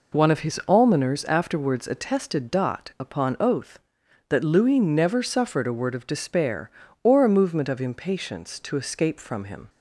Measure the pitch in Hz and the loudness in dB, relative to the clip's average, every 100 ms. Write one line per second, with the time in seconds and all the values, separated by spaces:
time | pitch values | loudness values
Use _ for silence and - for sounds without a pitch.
0 | _ 147 156 156 160 - - 202 247 165 | _ 2 4 4 -2 -6 2 6 6 4
1 | 131 143 - 160 175 165 135 127 - 127 | 2 -2 -2 -2 0 -4 -2 -4 -4 -8
2 | - 269 - 156 117 185 160 - - _ | -4 -4 -2 -6 -2 -2 -2 -4 -12 _
3 | 131 147 131 123 233 175 - - _ _ | -8 -2 -2 0 0 0 -6 -20 _ _
4 | _ _ _ 135 156 170 247 277 185 151 | _ _ _ 0 2 2 4 2 2 2
5 | 175 240 240 - - 143 120 117 127 127 | 2 0 -2 -2 -2 -2 -2 -2 -4 -6
6 | - 147 - 180 139 107 - - - _ | -8 -8 -2 -2 -2 -4 -10 -20 -20 _
7 | 226 277 247 196 190 160 139 131 127 120 | 4 6 6 4 2 0 -2 -4 -6 -6
8 | 180 190 - 90 85 - - 143 - - | -6 -6 -6 -10 -12 -16 -6 -6 -6 -2
9 | 160 - - 110 101 78 - _ | -2 -4 -10 -8 -8 -14 -16 _